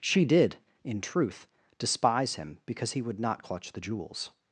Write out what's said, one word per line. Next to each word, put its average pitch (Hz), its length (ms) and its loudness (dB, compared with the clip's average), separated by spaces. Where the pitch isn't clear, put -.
She 190 240 4
did, 139 320 6
in 104 180 -4
truth, - 440 -2
despise 120 580 2
him 76 300 -12
because - 280 -6
he 135 80 -2
would 113 180 -6
not 113 240 -2
clutch - 320 -10
the 87 80 -10
jewels. 95 500 -8